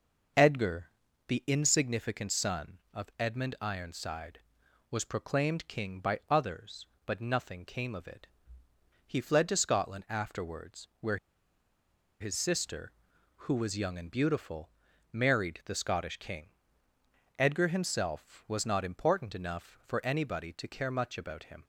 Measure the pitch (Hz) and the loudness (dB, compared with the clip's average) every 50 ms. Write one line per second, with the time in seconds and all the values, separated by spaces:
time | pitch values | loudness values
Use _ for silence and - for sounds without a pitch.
0 | _ _ _ _ _ _ _ 131 143 151 143 127 113 92 82 87 87 _ _ _ | _ _ _ _ _ _ _ 8 8 8 8 4 0 0 0 -4 -8 _ _ _
1 | _ _ _ _ _ - 127 120 _ - 139 143 151 143 - 156 143 123 117 110 | _ _ _ _ _ -2 -2 -2 _ 2 2 4 6 6 6 6 4 2 0 -2
2 | - - 104 - 104 98 - - - 104 92 82 73 - 90 - _ _ - 104 | -2 -4 -4 -4 -4 -2 -2 0 0 0 0 0 -4 -10 -14 -20 _ _ -10 -10
3 | 101 - _ - 117 117 113 127 127 131 120 - - 107 98 90 87 87 90 - | -10 -8 _ -2 -2 -2 0 -2 -4 -4 -4 -4 -4 -4 -4 -4 -6 -8 -10 -8
4 | - 92 78 80 80 80 - - _ _ _ _ _ _ _ _ _ _ - 113 | -6 -6 -6 -6 -8 -12 -14 -20 _ _ _ _ _ _ _ _ _ _ -4 -4
5 | - _ - 110 - - - 139 143 151 160 165 - - - 123 104 95 92 92 | -2 _ -4 -4 -2 0 0 2 2 2 0 -2 -6 -8 -6 -6 -4 -4 -6 -2
6 | 92 98 104 - _ _ 147 156 131 101 80 - - - - - - _ _ _ | 0 0 0 0 _ _ 2 2 2 0 -8 -8 -12 -16 -16 -18 -18 _ _ _
7 | _ - - 101 113 120 127 123 - - 92 90 90 - - 127 123 127 110 90 | _ -4 -4 -4 -2 0 0 0 -2 -4 -14 -14 -12 -8 -6 -6 -6 -4 -6 -8
8 | - - - - - _ _ _ _ - - - - _ _ _ _ _ _ _ | -10 -12 -16 -16 -18 _ _ _ _ -20 -20 -20 -20 _ _ _ _ _ _ _
9 | _ _ - 135 - - 151 151 165 170 202 180 - - 120 101 90 82 98 98 | _ _ -4 -4 0 4 4 4 4 4 2 0 2 4 4 2 2 0 -6 -12
10 | - - 110 110 104 - - - 90 82 82 82 85 85 - - - _ _ _ | -8 -4 -2 -2 -2 -2 -4 -4 -4 -4 -6 -10 -10 -14 -16 -18 -20 _ _ _
11 | - 110 104 95 _ _ _ _ _ _ _ _ _ _ _ _ _ _ _ _ | 0 0 0 0 _ _ _ _ _ _ _ _ _ _ _ _ _ _ _ _
12 | _ _ _ _ 107 104 95 - - 175 175 170 - - 87 78 82 - _ _ | _ _ _ _ -8 -4 -2 -2 0 0 0 0 -2 -4 -6 -10 -10 -12 _ _
13 | _ _ _ _ _ _ _ _ - - 143 117 113 107 95 101 101 92 90 90 | _ _ _ _ _ _ _ _ -2 0 2 2 2 0 0 0 -2 -2 -2 -6
14 | 85 85 - 120 143 160 156 127 - - 85 78 80 - _ _ _ _ _ _ | -10 -4 0 0 2 2 2 0 -2 -8 -10 -10 -10 -12 _ _ _ _ _ _
15 | _ _ - 110 123 135 135 113 95 85 80 - _ - 101 - - - 98 85 | _ _ -2 2 4 4 4 4 2 -2 -4 -8 _ -6 -6 -4 0 0 0 0
16 | 85 85 - - - - 98 78 78 - _ _ _ _ _ _ _ _ _ _ | 0 -4 -10 -10 -8 -10 -10 -10 -10 -18 _ _ _ _ _ _ _ _ _ _
17 | _ _ _ _ _ _ _ - 131 143 147 170 175 170 165 190 180 - - - | _ _ _ _ _ _ _ 2 2 2 4 4 2 2 2 0 0 0 0 0
18 | 98 85 78 - _ _ - - _ - 107 107 - 113 101 98 92 90 92 - | 0 0 -2 -6 _ _ -20 -20 _ -4 -2 -2 0 2 2 2 0 -2 -6 2
19 | - 156 190 196 135 101 - 95 90 87 87 87 - - - - _ - - 113 | 4 4 4 4 0 -8 -6 -6 -4 -4 -4 -6 -8 -12 -20 -20 _ -2 -2 0
20 | - 123 139 156 156 123 92 82 82 85 - - - - - - - 131 127 127 | 2 2 0 0 0 -2 -2 -4 -4 -8 -10 -10 -12 -12 -6 -4 -4 -2 0 -2
21 | 123 - - - 87 80 78 76 - - 78 78 - | -2 -2 -4 -8 -8 -8 -10 -10 -12 -16 -16 -18 -16